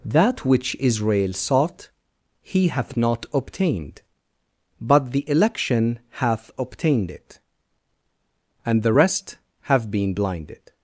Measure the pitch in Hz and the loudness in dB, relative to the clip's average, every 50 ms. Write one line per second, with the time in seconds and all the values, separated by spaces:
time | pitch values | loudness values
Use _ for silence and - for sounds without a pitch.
0 | - 113 113 151 190 240 254 - - 131 131 131 131 - - - 135 127 113 107 | -8 2 2 4 4 2 0 -2 2 2 2 2 2 -4 -6 -2 0 0 0 0
1 | 107 107 104 101 98 95 92 - - - 131 131 151 175 - - - - _ _ | 0 0 2 2 0 -2 -4 -6 -4 0 2 2 2 0 -4 -14 -20 -20 _ _
2 | _ _ _ _ _ _ _ _ _ - - 185 185 165 120 131 117 - - 120 | _ _ _ _ _ _ _ _ _ -2 0 2 2 2 0 -2 -6 -4 -2 -2
3 | 117 117 117 - - - - 139 131 - - - 190 175 117 85 76 - - - | 0 0 -2 -4 -6 -4 -4 -4 -4 -4 -6 -2 -2 0 0 -2 -6 -10 -14 -20
4 | _ _ _ _ _ _ _ _ _ _ _ _ _ _ _ _ 113 117 139 147 | _ _ _ _ _ _ _ _ _ _ _ _ _ _ _ _ 0 4 4 4
5 | 139 123 123 139 143 - 143 156 202 226 - - - - 127 113 113 117 117 - | 4 0 -4 -4 -2 0 2 2 2 2 0 -4 -4 0 0 2 2 0 0 -4
6 | _ _ - - 131 117 113 107 - - _ - 127 - - - - 160 143 117 | _ _ -6 -2 0 0 0 -2 -4 -14 _ -8 -8 -8 -6 -2 0 0 2 2
7 | 95 82 76 73 _ _ - _ _ _ _ _ _ _ _ _ _ _ _ _ | 0 -4 -8 -14 _ _ -20 _ _ _ _ _ _ _ _ _ _ _ _ _
8 | _ _ _ _ _ _ _ _ _ _ _ _ _ 117 113 113 107 113 110 131 | _ _ _ _ _ _ _ _ _ _ _ _ _ 0 0 0 2 2 4 4
9 | 170 190 - - - - - _ _ _ _ _ _ - 139 127 113 104 104 104 | 4 2 0 -6 -10 -12 -20 _ _ _ _ _ _ 0 0 0 0 -2 -4 -2
10 | 101 98 92 95 101 95 90 82 76 - - _ _ - _ _ | -2 -2 -2 -2 -2 -2 -4 -8 -10 -14 -16 _ _ -20 _ _